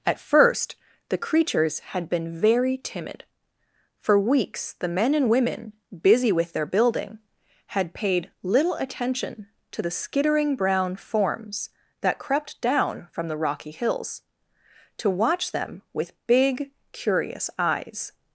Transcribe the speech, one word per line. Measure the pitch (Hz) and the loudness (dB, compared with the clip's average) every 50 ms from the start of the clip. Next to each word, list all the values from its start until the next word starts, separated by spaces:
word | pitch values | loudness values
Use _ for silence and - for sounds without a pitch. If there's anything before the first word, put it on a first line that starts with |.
| _ | _
At | 165 151 - | -2 -2 -2
first | - - - 302 254 160 - - - - - _ _ _ _ _ _ _ | -4 2 6 6 6 6 4 0 -6 -8 -10 _ _ _ _ _ _ _
the | 190 | -4
creatures | 175 - - - 320 320 - - 170 160 156 - - | -4 -2 0 2 2 2 2 0 0 0 0 -2 -6
had | - - - 185 170 170 | -14 -6 -6 -6 -2 -2
been | 180 165 165 165 165 160 | -4 -4 -2 -6 -4 2
very | 190 214 226 247 254 262 262 | 2 4 4 4 2 0 -2
timid. | 262 - - - 185 160 - - - - _ _ _ _ _ _ _ _ _ _ _ _ _ _ _ | -4 -6 -10 -8 -8 -8 -8 -12 -14 -18 _ _ _ _ _ _ _ _ _ _ _ _ _ _ _
For | _ - 208 202 | _ 4 4 4
weeks | 196 220 285 277 202 - - - - - - | 4 4 2 2 2 0 -6 -12 -12 -12 -8
the | _ - | _ -6
men | 170 170 180 214 269 302 | -2 0 0 2 2 2
and | 302 269 220 | 2 4 4
women, | 226 262 247 175 160 - - 214 - _ _ _ - 165 | 4 2 2 0 -2 -6 -10 -14 -16 _ _ _ -18 2
busy | - 185 214 247 254 233 | 6 6 6 6 6 2
with | 180 165 170 - | 2 2 0 0
their | - 160 151 | -2 -4 -2
building, | 180 - 202 240 247 214 - - - - - _ _ _ _ _ _ _ _ _ | 0 2 4 4 4 2 -2 -6 -6 -12 -20 _ _ _ _ _ _ _ _ _
had | _ - 202 185 170 | _ -2 -2 -2 -2
paid | _ - 220 196 185 180 151 - _ _ | _ -4 -2 0 0 0 -2 -4 _ _
little | - 180 202 269 320 349 - | -4 2 2 4 4 2 0
attention | - 262 262 - - 240 262 254 - - - - - 202 _ _ _ _ _ | -2 -6 -8 -4 -4 -4 -4 -2 -4 -4 -6 -8 -12 -16 _ _ _ _ _
to | - - | -8 -6
the | 175 170 | -4 -4
skittering | 175 - - - - 277 285 302 302 302 302 294 277 | -6 -6 -10 -2 -2 0 2 2 2 2 2 0 0
brown | - 190 190 190 190 185 180 180 | 0 2 2 2 2 0 -2 -4
forms | - - - - 214 202 160 - - - 202 202 - - - _ _ _ _ _ _ | -8 -8 -2 0 2 2 2 0 -4 -8 -10 -10 -10 -10 -12 _ _ _ _ _ _
that | - 190 - - | -2 -2 -2 -2
crept | - - 269 302 302 - - _ | -2 -2 -2 -2 -2 -6 -10 _
down | - 240 285 277 175 131 - 156 170 - | -2 0 2 2 0 0 -4 -8 -12 -10
from | _ - 165 165 | _ -6 -4 -4
the | 156 | -4
rocky | 151 160 147 147 147 - 151 | -2 -2 -2 -2 -4 -10 -14
hills | 160 - 240 233 - - - - - - _ _ _ _ _ _ _ _ _ _ _ - - _ _ - | -8 -2 -2 -2 -2 -2 -6 -10 -12 -14 _ _ _ _ _ _ _ _ _ _ _ -20 -20 _ _ -2
to | - 202 | -2 -2
watch | 185 175 214 277 349 370 - - | 0 2 2 0 0 -2 -4 -6
them | - 143 104 - - 180 _ _ | -4 -6 -6 -6 -10 -16 _ _
with | _ - 175 - _ _ _ | _ -6 -6 -6 _ _ _
big, | - 240 254 262 269 262 254 285 277 _ _ _ _ | 2 4 4 4 2 0 -2 -8 -10 _ _ _ _
curious | - - - 220 190 175 - - - - - - - - | -18 -4 -2 0 0 0 0 -2 -8 -8 -10 -8 -4 -2
eyes. | 175 170 151 - - - - - - - _ _ _ _ | 0 0 0 -2 -6 -10 -12 -12 -12 -12 _ _ _ _